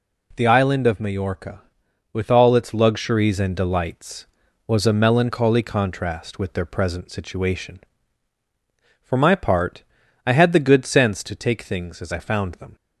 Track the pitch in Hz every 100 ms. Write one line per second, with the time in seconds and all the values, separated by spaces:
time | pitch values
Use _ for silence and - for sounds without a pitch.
0 | _ _ _ - 117 123 135 139 120 101
1 | 107 98 98 95 - 98 _ _ _ _
2 | _ 113 104 123 123 120 - 110 113 107
3 | - 113 107 95 95 90 92 92 85 -
4 | - - - _ _ _ - 110 110 107
5 | 113 120 123 - 113 120 113 107 98 -
6 | 90 82 - - 98 - 87 - 92 87
7 | - - 85 95 92 92 - 90 _ _
8 | _ _ _ _ _ _ _ _ _ _
9 | _ 127 151 190 - 90 90 - _ _
10 | _ _ 123 131 175 170 135 139 - 143
11 | 120 95 - 104 120 117 - 95 87 -
12 | 87 85 - 107 95 85 131 - _ _